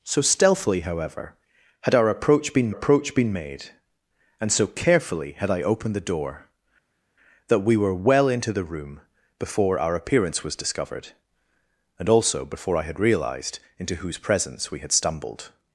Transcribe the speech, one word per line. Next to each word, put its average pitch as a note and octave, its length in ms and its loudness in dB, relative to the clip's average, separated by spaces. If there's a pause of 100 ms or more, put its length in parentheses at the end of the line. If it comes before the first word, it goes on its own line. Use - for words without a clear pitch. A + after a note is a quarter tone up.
So - 180 0
stealthily, C#3+ 600 4
however, E2 540 -6 (460)
had - 140 2
our A2+ 140 6
approach D3 440 2
been A#2+ 180 2
approach C#3+ 460 2
been A#2 180 2
made, D2 380 -8 (680)
and A2 120 -2
so G#2+ 140 2
carefully F2+ 640 0
had F#2+ 180 -4
I F2+ 120 0
opened G#2 340 -2
the G2 40 -2
door, D2+ 480 -6 (1000)
that A2 120 4
we A2 160 4
were G2+ 180 2
well C3+ 340 4
into A#2+ 240 -2
the G2 120 -4
room D2 360 -10 (380)
before F#2+ 400 0
our E2 160 0
appearance F2 480 0
was D#2 140 -8
discovered, - 520 -8 (920)
and F2 100 -2
also A2 360 4
before F2 320 -4
I D#2 60 0
had D2+ 160 -8
realized D2+ 600 0 (200)
into F2+ 180 -6
whose E2+ 220 -8
presence - 520 -2
we D2 100 -10
had D2+ 120 -6
stumbled. D2 580 -4 (240)